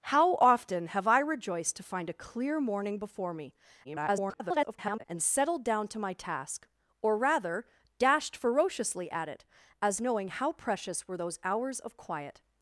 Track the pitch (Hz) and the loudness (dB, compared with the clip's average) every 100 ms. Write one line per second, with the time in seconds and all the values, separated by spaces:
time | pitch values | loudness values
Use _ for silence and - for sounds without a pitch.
0 | - 285 349 - 247 240 - 180 170 196 | 4 6 6 8 6 6 2 -4 -2 0
1 | 190 247 294 302 208 170 165 - - 185 | 4 4 2 -4 -4 -2 -4 -6 -8 -6
2 | 170 - - 226 269 311 254 202 202 208 | -6 -8 -10 -4 -2 0 0 -2 -4 -6
3 | 208 - 180 165 135 _ _ - 131 151 | -8 -6 -6 -4 -10 _ _ -20 -10 -4
4 | 151 196 196 - 185 - - - 208 214 | 0 2 0 -4 0 0 0 -2 -4 -4
5 | - 170 - - 277 339 233 214 208 220 | -6 -4 0 2 2 0 0 0 -2 -4
6 | 202 180 - 147 139 - - _ _ _ | -6 -6 -6 -6 -6 -12 -14 _ _ _
7 | 214 214 262 311 180 180 - _ _ _ | 0 2 4 2 0 -6 -8 _ _ _
8 | 262 302 - - 240 262 359 - 220 - | 4 4 2 -2 2 4 2 0 -4 -4
9 | 175 165 156 - _ _ _ _ 208 196 | -6 -6 -6 -10 _ _ _ _ 0 2
10 | 240 220 196 - 277 - - 196 - 175 | 0 0 -2 -2 -4 -2 -4 -4 -4 -8
11 | - 185 175 170 185 214 262 254 - - | -8 -6 -4 -4 -2 -2 -2 -6 -12 -14
12 | - 160 143 - _ _ | -8 -6 -6 -14 _ _